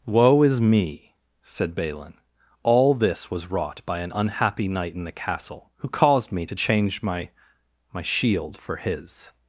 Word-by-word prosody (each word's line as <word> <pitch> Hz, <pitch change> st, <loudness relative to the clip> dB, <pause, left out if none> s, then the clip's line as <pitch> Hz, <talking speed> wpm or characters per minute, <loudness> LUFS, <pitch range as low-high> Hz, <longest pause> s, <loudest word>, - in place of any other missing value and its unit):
"Woe 120 Hz, +6 st, +7 dB
is 135 Hz, -4 st, +5 dB
me!" 110 Hz, -9 st, +1 dB, 0.3 s
said 85 Hz, -, -5 dB
Balin, 75 Hz, -2 st, -6 dB, 0.5 s
"all 130 Hz, +4 st, +6 dB
this 115 Hz, -4 st, -1 dB
was 90 Hz, 0 st, -7 dB
wrought 95 Hz, -, -5 dB
by 85 Hz, -, -4 dB
an 85 Hz, 0 st, -7 dB
unhappy 105 Hz, 0 st, -1 dB
knight 90 Hz, -3 st, -4 dB
in 90 Hz, -, -7 dB
the 80 Hz, -, -9 dB
castle, -, -, -7 dB
who -, -, -7 dB
caused 140 Hz, -6 st, +4 dB
me 85 Hz, -4 st, -4 dB
to 100 Hz, -, -9 dB
change 100 Hz, 0 st, +1 dB
my 90 Hz, -4 st, -4 dB, 0.6 s
my -, -, -7 dB
shield -, -, 0 dB
for -, -, -7 dB
his. -, -, -5 dB
100 Hz, 165 wpm, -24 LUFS, 85-115 Hz, 0.6 s, Woe